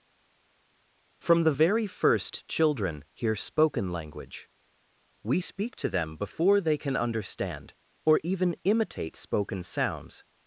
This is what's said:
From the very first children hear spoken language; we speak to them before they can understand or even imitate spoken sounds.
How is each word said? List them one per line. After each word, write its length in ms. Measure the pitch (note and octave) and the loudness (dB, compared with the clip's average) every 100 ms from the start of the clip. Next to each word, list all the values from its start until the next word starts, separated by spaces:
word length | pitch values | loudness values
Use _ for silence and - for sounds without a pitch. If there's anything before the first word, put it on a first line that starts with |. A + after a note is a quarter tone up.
| _ _ _ _ _ _ _ _ _ _ _ _ | _ _ _ _ _ _ _ _ _ _ _ _
From 200 | - E3+ | 2 4
the 100 | D#3+ | 4
very 360 | C3+ E3 A3 G#3+ | 4 2 2 -4
first 640 | - D3+ A2 - - - | 0 2 4 0 -10 -8
children 560 | - D#3+ C3+ F#2 D2+ - | 0 2 2 -2 -4 -12
hear 240 | - A2+ A2 | -4 -2 -2
spoken 560 | - - D#3 C#3 F#2+ | -4 2 2 2 -2
language; 560 | F2 D#2 D2+ C#2 - - _ _ _ _ _ _ _ | -4 -6 -10 -12 -14 -18 _ _ _ _ _ _ _
we 200 | G#2 D#3+ | -2 0
speak 340 | - - A3+ - | -2 -4 -6 -2
to 120 | A#2+ | -2
them 260 | F2 D#2+ D2+ | 0 -2 -4
before 440 | G2 - F3+ G3+ | -6 0 2 4
they 180 | D#3+ D3+ | 2 0
can 180 | C#3+ C3 | 0 0
understand 760 | A#2+ A2+ G2+ - G2 D2 D2 _ _ _ - | 0 -2 -6 -4 -4 -4 -12 _ _ _ 2
or 140 | D#3 | 2
even 320 | F3 F3+ F3+ - | 2 0 0 0
imitate 520 | F#3+ A3+ G#3+ - D#2+ - | 0 2 0 -4 -6 -6
spoken 480 | - A2 G2+ G2 | -2 -2 0 -4
sounds. 600 | F2 - A#2+ D#2 C#2+ - _ _ | -4 -2 -2 -2 -8 -14 _ _